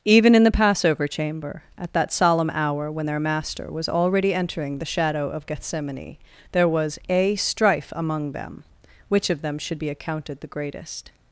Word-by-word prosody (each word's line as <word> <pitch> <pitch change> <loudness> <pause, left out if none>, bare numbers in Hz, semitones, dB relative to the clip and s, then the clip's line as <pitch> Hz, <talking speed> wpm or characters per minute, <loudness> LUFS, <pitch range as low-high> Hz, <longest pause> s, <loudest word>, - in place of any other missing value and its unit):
Even 225 +2 +9
in 225 0 +9
the 225 - +7
Passover 180 -9 +3
chamber, 155 0 -6 0.2
at 175 -2 -10
that 165 -3 +1
solemn 165 -2 +3
hour 150 -1 -2
when 155 0 -5
their 150 0 -2
Master 155 0 -3
was 160 0 -4
already 190 +3 +2
entering 160 -6 -4
the 165 - -7
shadow 155 -4 -1
of 155 -1 -8
Gethsemane, 150 -2 -7 0.4
there 175 -1 +4
was 155 -2 -1
"a 190 +3 +3
strife 205 0 +2
among 155 -3 -4
them, - - -11 0.5
which 200 -2 +2
of 165 -5 -1
them 150 -1 -4
should 160 +1 -6
be 155 - -4
accounted 150 -1 -7
the - - -11
greatest." 145 -1 -9
160 Hz, 175 wpm, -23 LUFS, 150-180 Hz, 0.5 s, Even